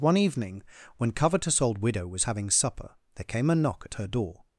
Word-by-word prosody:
One 160 +5 +5
evening, 120 - -1 0.3
when 120 -3 0
covetous 165 +2 +2
old 115 -5 +1
widow 105 -4 -2
was 90 0 0
having 100 -1 -1
supper, - - +2 0.2
there - - -11
came 130 +8 0
a - - +4
knock 150 -5 0
at - - -13
her 105 - -7
door. 100 -4 -5
115 Hz, 210 wpm, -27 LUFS, 100-155 Hz, 0.3 s, One